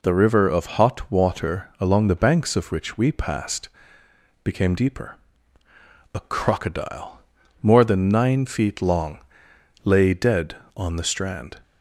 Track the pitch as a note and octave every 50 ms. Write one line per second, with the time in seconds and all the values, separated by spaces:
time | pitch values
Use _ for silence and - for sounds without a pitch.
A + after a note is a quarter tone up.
0 | - F#2 F2 F#2 G#2 A2 A2 G#2 G2 - D2 F2 - - - - G#2+ B2+ - -
1 | - - G2 F#2 F#2 F2+ F2+ - - D#2+ E2+ F#2+ - - _ _ G2 F#2 G2 G#2
2 | G#2+ G2+ F#2 - - B2 E3 F3 C#3 - - G2 - - - D#2+ - - - -
3 | A2+ D#3 - - - - D2+ B1+ - - - - - - _ _ - _ - _
4 | _ _ _ _ _ _ _ _ _ G#2 - - G2 F2+ F2+ - A#2+ C3+ - -
5 | - - - _ _ _ _ _ _ _ _ _ _ _ _ - - _ _ _
6 | _ _ - F2+ _ _ - - - - - - - F#2+ E2 - - - - -
7 | - - - - _ _ _ _ _ _ _ _ - G#2+ A2+ B2 A#2 A2 G2+ F#2
8 | F#2 G2 G#2 A2+ B2 B2+ C3 C3+ C3 - - - A2 G#2 - - F#2+ F2+ F2 E2+
9 | D#2+ D2+ D2+ - _ _ _ - _ _ - _ _ _ _ _ _ G2 G2 G2
10 | F#2+ F#2 F#2 F#2 - A#2+ A2 F2 D#2+ D#2+ - - - _ _ - F#2+ E2+ E2 E2
11 | E2 - - - F#2+ F#2+ F#2 D2 B1+ - - - _ _ _ _